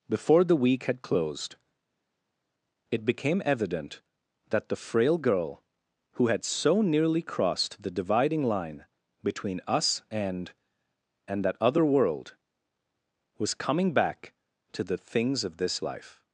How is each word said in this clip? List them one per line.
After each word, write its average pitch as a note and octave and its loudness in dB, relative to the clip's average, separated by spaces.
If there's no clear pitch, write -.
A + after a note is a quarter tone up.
Before D3+ 4
the F3 4
week B2+ 2
had B2+ -2
closed, D#2 -2
it A2 -2
became C#3 0
evident F2+ -2
that - -2
the G2+ -2
frail C3+ 2
girl F#2 0
who B2 2
had G#2 0
so F3+ 0
nearly D#3+ 2
crossed - -2
the G2+ -6
dividing A2+ 0
line F2 -4
between G2 -4
us - -2
and F#2+ -4
and G2 -4
that F#2+ 0
other C#3+ 4
world G2+ 0
was G#2+ -2
coming E3+ 0
back G2 0
to G#2 -6
the F2+ -4
things A#2+ -2
of E2+ -8
this F#2 -2
life. - -10